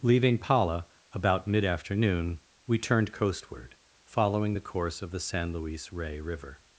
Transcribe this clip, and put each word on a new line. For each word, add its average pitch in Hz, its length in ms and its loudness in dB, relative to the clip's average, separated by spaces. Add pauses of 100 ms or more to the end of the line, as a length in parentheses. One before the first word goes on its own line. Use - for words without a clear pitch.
Leaving 120 360 6
Pala 87 480 2 (260)
about 92 340 2
mid 104 160 2
afternoon 90 760 0 (260)
we 117 140 0
turned 110 340 2
coastward, 92 640 -4 (280)
following 104 520 0
the 101 80 -4
course 85 400 -4
of 90 100 -10
the 92 80 -6
San 85 320 -4
Luis 80 400 -8
Rey 78 300 -8
River. 69 400 -10 (160)